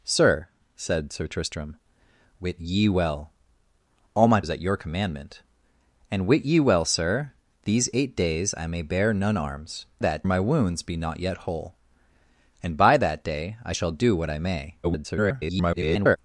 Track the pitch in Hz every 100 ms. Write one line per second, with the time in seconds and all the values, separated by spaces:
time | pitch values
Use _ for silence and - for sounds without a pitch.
0 | - - 143 76 78 _ _ - - 85
1 | 73 - 80 - 80 - 76 78 _ _
2 | _ _ _ _ 90 85 82 95 107 92
3 | 82 73 76 _ _ _ _ _ _ _
4 | _ 107 113 110 80 76 87 101 - 85
5 | 101 71 73 - _ _ _ _ _ _
6 | _ 98 92 151 135 165 135 90 82 -
7 | 82 113 143 _ _ _ - 113 120 120
8 | 139 - 87 80 101 - 82 85 78 92
9 | 107 101 101 101 73 69 80 - - _
10 | 98 76 95 92 101 160 95 85 - 82
11 | 80 78 90 87 - 80 82 _ _ _
12 | _ _ _ _ _ _ 87 76 104 143
13 | 92 76 - 76 87 110 87 85 85 78
14 | 120 90 78 76 90 85 71 - 87 85
15 | 73 - 101 71 76 92 87 85 78 98
16 | 98 95